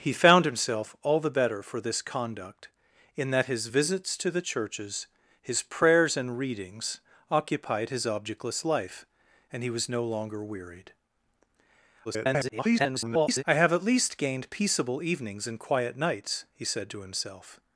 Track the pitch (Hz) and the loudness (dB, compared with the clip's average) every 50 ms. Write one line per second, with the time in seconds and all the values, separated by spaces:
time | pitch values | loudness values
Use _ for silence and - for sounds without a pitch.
0 | - 151 123 - - 170 175 180 160 151 123 - - - 117 107 110 - - _ | -2 -2 2 8 10 10 10 10 8 4 -2 -2 -2 -2 -2 -4 -4 -8 -12 _
1 | - 147 151 156 156 151 131 135 127 117 110 101 98 - - 117 104 117 110 - | 0 2 2 2 2 0 2 2 2 2 0 -4 -8 -8 -8 -6 -4 -2 -4 -4
2 | - - - 135 120 117 110 101 92 95 - _ - - _ _ _ _ _ _ | -6 -4 -4 -4 -4 -4 -6 -10 -12 -14 -16 _ -20 -20 _ _ _ _ _ _
3 | _ _ _ - 139 135 131 131 127 135 131 113 110 117 113 139 151 160 190 185 | _ _ _ -6 -4 0 2 2 2 2 -2 -4 -4 2 2 2 2 2 -2 -2
4 | - - - - - 180 160 180 175 - - 127 110 104 - - 104 101 107 - | -4 -6 -8 -2 -4 -2 -2 -2 -4 -2 -2 -2 -4 -4 -6 -8 -8 -8 -8 -10
5 | - _ _ _ _ _ _ _ _ - 120 - - _ - - 165 160 165 170 | -10 _ _ _ _ _ _ _ _ -4 -4 -4 -4 _ 0 4 6 8 8 8
6 | 165 151 - 147 127 123 123 120 139 131 117 101 95 92 101 113 - - - - | 6 4 2 -2 -2 -4 -4 -4 -4 -4 -4 -6 -8 -10 -10 -10 -8 -8 -8 -10
7 | _ _ - - _ _ 156 151 - - 156 143 - - 120 104 117 - 139 123 | _ _ -20 -20 _ _ 0 0 2 0 -4 -4 -2 -2 -2 -2 -2 -2 -4 -4
8 | 110 117 107 104 101 107 107 _ - 120 - - - 160 156 127 98 92 - - | -2 -2 -4 -4 -4 -8 -8 _ -6 -6 -6 -4 0 0 0 0 0 -4 -12 -18
9 | - _ _ _ _ _ _ _ _ _ - 123 120 123 117 117 113 - 123 120 | -20 _ _ _ _ _ _ _ _ _ -10 -6 -6 -4 -4 -4 -4 -2 -2 -2
10 | 120 117 113 107 107 107 107 104 104 104 107 95 90 87 87 90 95 - - _ | -2 -2 -2 -4 -4 -6 -8 -8 -8 -8 -8 -10 -10 -12 -16 -18 -20 -20 -20 _
11 | _ _ _ _ _ _ _ _ _ _ _ _ _ _ _ _ _ _ _ _ | _ _ _ _ _ _ _ _ _ _ _ _ _ _ _ _ _ _ _ _
12 | _ 113 101 107 117 131 135 147 131 127 - 110 - 220 233 226 143 135 131 120 | _ -6 -6 -2 0 0 0 0 -2 -2 -4 -2 2 2 2 2 2 0 0 -4
13 | 113 117 117 160 151 147 - - 135 - 151 147 170 160 165 180 185 220 254 254 | -4 0 2 2 4 4 2 0 0 2 4 4 4 4 2 2 2 2 2 2
14 | - - - - 143 135 131 131 120 _ - - 208 196 - - 143 123 123 151 | 2 -2 -2 -2 -2 -2 -2 -4 -6 _ -4 -4 -2 0 0 0 0 -2 -4 -4
15 | 135 156 175 143 123 104 98 104 - 120 113 110 - - 143 131 120 123 - 131 | -2 -4 -4 -4 -4 -8 -8 -8 -8 -8 -8 -10 -2 0 0 0 0 -2 -2 -2
16 | 151 175 131 101 - - - - - _ _ _ 117 - - 113 101 101 - 104 | -2 -2 -2 -4 -4 -6 -8 -8 -8 _ _ _ -6 -4 -4 -4 -6 -8 -10 -12
17 | 98 95 92 - - 104 95 92 - - - - _ _ _ | -12 -8 -8 -8 -8 -8 -10 -16 -18 -20 -20 -20 _ _ _